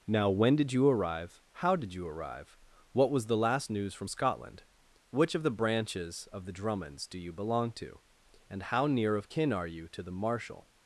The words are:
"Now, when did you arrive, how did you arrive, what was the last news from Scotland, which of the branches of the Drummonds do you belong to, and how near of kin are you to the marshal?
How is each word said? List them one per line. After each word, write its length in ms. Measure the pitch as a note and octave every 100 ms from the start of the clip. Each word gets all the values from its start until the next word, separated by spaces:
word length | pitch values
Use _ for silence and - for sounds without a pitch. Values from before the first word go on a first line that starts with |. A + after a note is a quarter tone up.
| -
"Now, 220 | G#2+ G2+
when 240 | G2 A#2
did 180 | D3+ C#3+
you 160 | B2+ C#3
arrive, 520 | A#2+ E2+ D#2+ F2 - _
how 220 | - F3+
did 180 | F#3 G#2+
you 140 | F2+ E2+
arrive, 500 | D#2 D2 B1 C#2+ - - - _
what 200 | A#2 C3
was 160 | C#3 A2
the 100 | A2
last 320 | A2+ C3+ -
news 240 | G#2 G2+
from 160 | - G2+
Scotland, 560 | - C3+ C2 A1+ - - _ _ _ _
which 240 | B2 E3
of 80 | E3
the 80 | D#3
branches 760 | G#2+ A2+ A2+ G#2+ F#2+ E2+ - -
of 140 | G2+
the 80 | F#2
Drummonds 540 | F2+ G#2+ G#2 D#2 C#2+ -
do 120 | F#2
you 140 | F2
belong 400 | E2+ G#2+ A#2 A#2
to, 260 | - C2+ - _ _ _ - _
and 140 | G2
how 240 | - A#2+ D3
near 300 | B2+ G#2+ G#2
of 140 | -
kin 240 | D#3+ D#3
are 140 | G2 E2+
you 220 | E2 E2
to 140 | -
the 100 | F2+
marshal? 560 | F#2 A2 A#2 - - - _